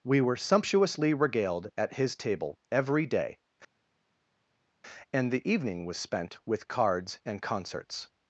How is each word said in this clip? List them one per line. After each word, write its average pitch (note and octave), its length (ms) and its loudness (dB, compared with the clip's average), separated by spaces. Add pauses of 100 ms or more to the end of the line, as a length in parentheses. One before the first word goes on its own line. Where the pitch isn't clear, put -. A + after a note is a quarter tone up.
We C3+ 160 4
were B2 160 4
sumptuously F#3+ 760 4
regaled G#2+ 640 0
at G#2+ 160 -2
his C3 220 -2
table D#2+ 420 -4 (140)
every C#3 340 0
day, F2 320 -2 (1700)
and B2+ 180 0
the B2 160 -2
evening B2 380 -2
was F2 140 -6
spent - 480 -6
with G#2+ 200 -2
cards F#2 600 0
and G#2 160 -6
concerts. - 680 -8 (200)